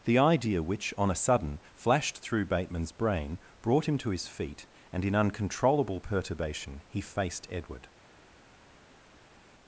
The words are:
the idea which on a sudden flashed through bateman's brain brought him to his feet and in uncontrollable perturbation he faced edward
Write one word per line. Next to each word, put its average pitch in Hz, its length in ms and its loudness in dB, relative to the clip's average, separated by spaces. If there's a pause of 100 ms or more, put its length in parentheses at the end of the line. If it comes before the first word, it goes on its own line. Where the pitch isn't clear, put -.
the 117 140 4
idea 120 460 4
which 92 340 -2
on 101 140 2
a 87 100 -2
sudden 80 380 2 (140)
flashed - 460 0
through 107 260 0
bateman's 87 480 -2
brain 87 440 -2 (240)
brought 139 280 2
him 147 100 0
to 107 120 -2
his 90 180 -4
feet 73 360 -8 (280)
and 92 100 -2
in 98 100 0
uncontrollable 104 880 2
perturbation 78 880 -4
he 104 140 -4
faced - 480 -6
edward 82 400 -10 (1800)